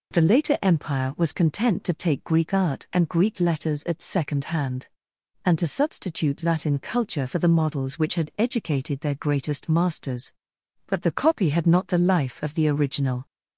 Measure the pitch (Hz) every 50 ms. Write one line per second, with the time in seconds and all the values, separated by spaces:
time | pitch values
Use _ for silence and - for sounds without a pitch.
0 | _ _ - 175 160 165 208 285 - - 285 - - 196 170 151 - - 143 135
1 | 131 131 147 - 175 160 - - 175 156 - - 226 247 175 - - - 170 -
2 | - 175 143 - _ - 160 165 160 - - 196 190 160 135 - - _ - 185
3 | 170 - - 165 190 214 _ - 175 175 160 - - 160 151 143 - - 165 _
4 | - - - 185 151 - 147 139 139 - 170 160 139 131 127 127 - _ _ _
5 | _ _ _ _ _ _ _ _ _ 175 170 156 175 156 - - 285 311 - -
6 | - 180 - - 160 143 139 - - 165 165 156 - 156 143 139 - - - 240
7 | 226 - - 143 131 120 - 165 165 170 170 165 156 156 - 139 135 131 - -
8 | 156 - - 175 156 - _ - 226 247 - 226 - - 147 135 - - 143 135
9 | - 147 143 143 - 147 147 139 - 151 147 - - - 156 170 175 180 160 -
10 | - 135 127 120 - - _ _ _ _ _ _ _ _ _ _ _ - 202 185
11 | - 165 - - - 311 330 - 196 151 143 170 160 170 165 180 185 - 180 175
12 | 175 180 185 165 135 127 - - - 151 151 160 156 151 143 147 147 135 - -
13 | 139 135 127 123 131 _ _ _ _ _ _